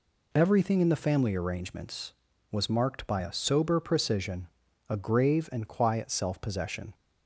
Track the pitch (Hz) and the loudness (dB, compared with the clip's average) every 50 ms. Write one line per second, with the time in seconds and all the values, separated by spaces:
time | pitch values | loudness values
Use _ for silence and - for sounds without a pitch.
0 | _ _ _ _ _ _ _ 151 165 190 208 202 180 - 196 185 175 170 151 - | _ _ _ _ _ _ _ 4 4 6 4 4 4 2 2 4 4 4 2 2
1 | - 151 147 143 127 110 98 90 87 90 90 90 90 - - 80 85 - - - | 2 2 2 4 2 2 0 0 -2 -2 -4 -4 -6 -8 -10 -10 -12 -10 -12 -12
2 | - - _ _ _ _ _ _ _ _ - 104 98 - 110 117 123 131 127 - | -12 -14 _ _ _ _ _ _ _ _ -4 -4 -2 0 0 0 0 0 -2 -8
3 | - - 107 95 90 85 - - - - 143 147 160 165 170 165 160 - 170 151 | -6 -4 -2 -2 -2 -4 -6 -6 -2 2 2 2 2 2 0 0 0 0 0 0
4 | - - 110 98 92 101 92 90 90 - _ _ _ _ _ _ _ - 110 101 | 2 0 0 0 0 -4 -6 -8 -8 -12 _ _ _ _ _ _ _ -6 -6 -4
5 | 95 110 110 120 131 139 151 160 160 - - 120 107 - - - 120 113 113 113 | 0 2 2 4 4 4 2 2 -2 -4 -6 -8 -8 -8 -2 0 0 2 2 -2
6 | 110 - - - 101 92 95 - - 110 90 92 82 - - - 98 101 - _ | -4 -6 -6 -4 -2 -4 -4 -4 -8 -6 -4 -4 -4 -6 -6 -10 -12 -14 -16 _
7 | _ _ _ _ _ | _ _ _ _ _